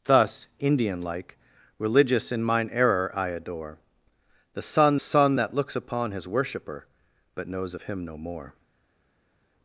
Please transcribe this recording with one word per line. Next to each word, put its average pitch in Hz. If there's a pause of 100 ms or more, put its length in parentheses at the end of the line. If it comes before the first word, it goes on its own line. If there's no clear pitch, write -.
Thus, 123 (120)
Indian 120
like, 87 (400)
Religious 120
in 117
mine 113
error, 107
I 95
adore 80 (760)
The 101
sun 147
sun 139
that 113
looks 139
upon 120
his 95
worshipper, 92 (480)
But 90
knows 92
of 90
him 95
no 80
more. 78 (1080)